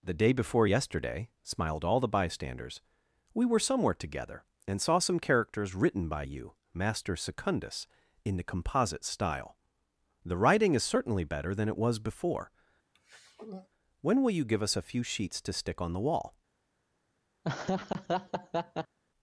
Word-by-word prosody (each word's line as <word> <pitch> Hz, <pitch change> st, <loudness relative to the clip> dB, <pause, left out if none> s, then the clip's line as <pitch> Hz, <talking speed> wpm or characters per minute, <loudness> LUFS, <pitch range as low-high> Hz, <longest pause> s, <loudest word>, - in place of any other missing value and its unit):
"The 90 Hz, 0 st, -4 dB
day 110 Hz, +8 st, +6 dB
before 120 Hz, -2 st, +3 dB
yesterday," 115 Hz, +1 st, 0 dB
smiled 80 Hz, -3 st, -3 dB
all 130 Hz, -, +4 dB
the 125 Hz, -, +2 dB
bystanders, 85 Hz, -, -3 dB, 0.5 s
"we 240 Hz, -, +3 dB
were 230 Hz, -2 st, +5 dB
somewhere 230 Hz, +1 st, +3 dB
together 75 Hz, 0 st, -9 dB, 0.2 s
and 100 Hz, 0 st, -3 dB
saw 165 Hz, +2 st, +5 dB
some 180 Hz, -1 st, +3 dB
characters 105 Hz, -, +1 dB
written 95 Hz, -2 st, +2 dB
by 75 Hz, -2 st, -4 dB
you, 70 Hz, -3 st, -10 dB, 0.2 s
master 100 Hz, +5 st, -1 dB
Secundus, -, -, -3 dB, 0.4 s
in 100 Hz, -, -2 dB
the 90 Hz, -, -5 dB
composite 90 Hz, -1 st, -1 dB
style. -, -, -3 dB, 0.7 s
The 90 Hz, +1 st, -4 dB
writing 195 Hz, -, +7 dB
is 120 Hz, -, +3 dB
certainly 100 Hz, -7 st, +1 dB
better 75 Hz, +5 st, -4 dB
than 110 Hz, +1 st, 0 dB
it 110 Hz, -, -3 dB
was 115 Hz, +1 st, +2 dB
before! 110 Hz, +11 st, -4 dB, 1.5 s
When 220 Hz, -, +4 dB
will 240 Hz, -, +5 dB
you 160 Hz, -7 st, +1 dB
give 110 Hz, -2 st, +1 dB
us 105 Hz, -, +3 dB
a -, -, -1 dB
few 120 Hz, -1 st, -3 dB
sheets 105 Hz, -6 st, -3 dB
to -, -, -5 dB
stick -, -, -4 dB
on 85 Hz, -1 st, -3 dB
the 90 Hz, -, -4 dB
wall?" -, -, -1 dB
110 Hz, 145 wpm, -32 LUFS, 90-130 Hz, 1.5 s, writing